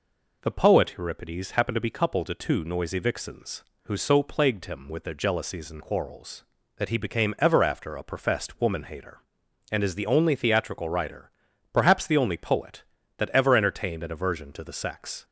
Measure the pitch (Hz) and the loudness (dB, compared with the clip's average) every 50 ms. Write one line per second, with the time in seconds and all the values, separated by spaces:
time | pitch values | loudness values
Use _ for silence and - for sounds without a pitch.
0 | _ _ _ _ _ _ _ _ - 127 - - - 202 202 131 92 - - - | _ _ _ _ _ _ _ _ -6 -4 -2 4 6 8 8 8 6 4 -2 -6
1 | 90 85 80 - 82 82 85 90 95 - - - 117 - 110 110 110 113 - - | -6 -6 -6 -6 -8 -8 -6 -8 -8 -2 0 0 0 2 0 -2 -2 -4 -2 -2
2 | 175 - - 95 80 - 90 _ - - 147 98 78 80 87 87 87 82 95 92 | -2 0 0 -2 -2 -2 -6 _ -2 -2 0 0 0 -2 -2 -2 -2 -2 -4 -2
3 | 82 113 - - - - - - - - - - _ _ _ _ _ - 107 95 | -2 -2 -2 -2 -10 -12 -12 -14 -14 -14 -14 -14 _ _ _ _ _ -6 -4 -4
4 | - - 143 143 143 - - - 147 139 117 95 - - 82 71 69 71 80 78 | 2 4 4 4 4 0 0 2 2 2 2 0 -8 -10 -10 -10 -8 -8 -8 -6
5 | _ 87 80 73 - 101 90 85 76 - - 87 78 - 80 76 - - 104 92 | _ -8 -6 -2 -2 0 0 0 -4 -6 -8 -10 -10 -10 -12 -14 -6 -4 -4 -4
6 | 73 69 64 60 - - - - _ _ _ _ _ _ _ _ 104 - 110 110 | -4 -6 -10 -16 -16 -16 -18 -18 _ _ _ _ _ _ _ _ -4 -2 -2 -4
7 | 101 - - 117 110 104 104 - - 170 165 135 92 76 71 - - - 76 71 | -4 -2 0 0 0 0 0 2 2 4 4 4 4 2 0 -4 -8 -10 -10 -10
8 | - - - - - 120 92 78 - - - _ 120 110 95 80 71 - 78 69 | -10 -10 -12 -4 -2 -2 -2 -2 -4 -10 -4 _ 0 0 0 -2 -6 -10 -12 -14
9 | - - - - _ _ _ _ _ _ _ _ _ _ 107 104 101 98 85 95 | -14 -16 -20 -20 _ _ _ _ _ _ _ _ _ _ -2 0 0 0 -2 -2
10 | 101 101 123 151 165 165 143 - - 117 107 110 - - 101 - 87 80 85 90 | -2 2 2 4 4 2 0 2 2 4 4 4 2 0 -8 -6 -4 -2 0 -2
11 | 82 76 - - - _ _ _ _ _ _ _ _ _ - 131 113 160 190 - | -2 -2 -8 -14 -20 _ _ _ _ _ _ _ _ _ 0 4 6 6 4 4
12 | - - 156 147 131 101 85 - - - 135 90 - - - - _ _ _ _ | 2 2 2 4 4 2 0 -4 0 0 0 0 0 -8 -18 -20 _ _ _ _
13 | _ _ _ - 107 - - 135 123 135 127 113 104 98 - - - 92 85 80 | _ _ _ -4 -4 2 2 4 6 6 6 6 6 4 0 0 -6 -6 -4 -6
14 | 82 80 82 78 90 92 87 78 76 71 - - 80 82 80 - - 90 76 - | -6 -6 -4 -2 0 0 0 -2 -6 -12 -12 -12 -12 -10 -10 -6 -8 -8 -8 -8
15 | - - - - - _ | -14 -14 -14 -14 -14 _